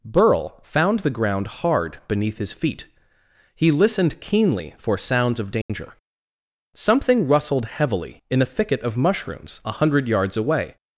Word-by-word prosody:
Burl - - +2
found 195 +9 +1
the 150 -8 -1
ground 100 -3 -1
hard 170 -2 -2
beneath 105 +1 -2
his 100 - 0
feet. - - -4 0.7
He 165 +1 +4
listened 190 0 +2
keenly 195 - 0
for - - -2
sounds 120 -1 +2
of 100 -3 -6
danger. 110 -2 -6 0.8
Something 240 - +3
rustled 145 -3 +3
heavily 110 - -4
in 130 +1 +2
a 130 - 0
thicket 215 -1 -1
of 120 -1 -4
mushrooms 180 +10 -2
a - - -4
hundred 145 -4 +2
yards 100 -2 0
away. 110 - -1
130 Hz, 150 wpm, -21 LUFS, 110-170 Hz, 0.8 s, He